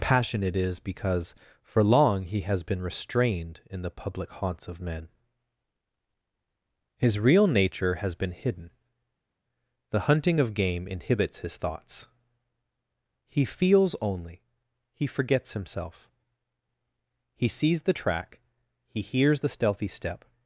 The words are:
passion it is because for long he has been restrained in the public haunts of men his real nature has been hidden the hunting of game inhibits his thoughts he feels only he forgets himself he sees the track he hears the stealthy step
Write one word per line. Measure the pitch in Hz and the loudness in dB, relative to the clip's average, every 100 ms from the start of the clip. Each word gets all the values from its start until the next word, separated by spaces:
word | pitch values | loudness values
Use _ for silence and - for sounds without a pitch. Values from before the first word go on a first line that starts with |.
passion | - 127 113 107 | 2 2 2 -2
it | 95 92 | 0 0
is | 92 90 | -2 -4
because | - 92 98 90 87 - - _ | -8 -4 -2 -2 -4 -14 -20 _
for | _ 113 | _ 2
long | 104 123 139 98 | 6 6 4 2
he | 87 101 | -2 -4
has | 85 95 | -2 -4
been | 82 95 | -2 -4
restrained | 90 - - 120 123 92 82 85 _ | -4 -8 -4 0 0 0 -6 -14 _
in | 92 | -8
the | 90 | -8
public | - - 92 85 | -6 -8 -8 -10
haunts | - 95 90 - | -6 -6 -6 -10
of | 85 | -8
men | 87 80 82 _ _ _ _ _ _ _ _ _ _ _ _ _ _ _ _ _ _ _ | -8 -8 -10 _ _ _ _ _ _ _ _ _ _ _ _ _ _ _ _ _ _ _
his | 123 104 | 2 4
real | 113 180 | 4 6
nature | 208 113 95 - 92 | 6 4 2 2 -2
has | 90 98 | 0 -4
been | 85 92 | -4 -6
hidden | 90 131 87 82 _ _ _ _ _ _ _ _ _ _ _ _ | -4 -6 -6 -14 _ _ _ _ _ _ _ _ _ _ _ _
the | 104 - | -2 2
hunting | 151 175 165 | 2 2 2
of | 120 | 0
game | 104 95 87 90 | 0 0 -2 -6
inhibits | 95 - 113 95 - | -8 -2 0 0 -2
his | 85 - | -12 -6
thoughts | 82 80 - - - _ _ _ _ _ _ _ _ _ _ _ | -6 -6 -12 -16 -16 _ _ _ _ _ _ _ _ _ _ _
he | _ - | _ -2
feels | 131 - 185 196 190 - | -2 0 4 6 4 0
only | 107 92 85 85 _ _ _ _ _ | -4 -4 -8 -16 _ _ _ _ _
he | _ | _
forgets | 143 - 127 131 - | -4 -2 0 0 0
himself | 107 95 98 87 - _ _ _ _ _ _ _ _ _ _ _ _ _ | -8 -8 -8 -10 -14 _ _ _ _ _ _ _ _ _ _ _ _ _
he | _ 120 | _ -2
sees | - 151 165 | 2 2 2
the | - | 0
track | 180 - 85 - - _ _ _ _ | 0 0 -2 -6 -18 _ _ _ _
he | _ 110 | _ -8
hears | - 131 143 151 | -2 2 4 4
the | 143 | -2
stealthy | - 110 101 101 | 0 0 0 -6
step | - 87 85 _ _ | -4 -6 -8 _ _